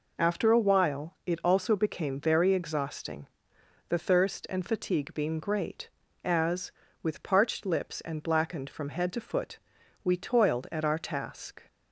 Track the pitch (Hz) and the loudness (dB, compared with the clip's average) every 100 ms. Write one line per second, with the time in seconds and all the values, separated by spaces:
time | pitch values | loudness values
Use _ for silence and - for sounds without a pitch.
0 | _ - 170 - 226 233 196 196 170 139 | _ 0 0 2 4 4 4 4 2 -2
1 | 160 _ - 165 - 190 - 202 214 - | -8 _ -4 0 4 2 2 2 2 0
2 | 147 135 160 160 185 185 165 156 139 - | -4 0 2 4 4 2 0 -4 -4 -8
3 | - 143 143 _ _ _ _ _ _ 170 | -12 -12 -14 _ _ _ _ _ _ -4
4 | - 180 196 - - 185 180 214 - 165 | 2 4 4 -2 -6 -6 -4 -4 0 -2
5 | 143 - 151 160 202 208 175 - - _ | -2 -4 -2 -4 -2 -2 -4 -8 -18 _
6 | _ _ - 170 165 180 - _ _ _ | _ _ -2 0 0 -2 -6 _ _ _
7 | 160 - - 190 - - 196 165 - - | -6 -6 2 4 4 -2 -2 -2 -4 -10
8 | - 156 160 160 165 160 131 - 147 139 | -6 -6 0 0 0 -4 -8 -6 -6 -2
9 | 180 233 - 143 - - _ _ _ _ | -2 -4 -4 -4 -4 -14 _ _ _ _
10 | 180 180 - 240 196 123 - 160 151 156 | -2 -2 2 4 4 2 -4 -2 0 -2
11 | - 147 123 - - - - _ _ | -2 -6 -6 -10 -18 -18 -20 _ _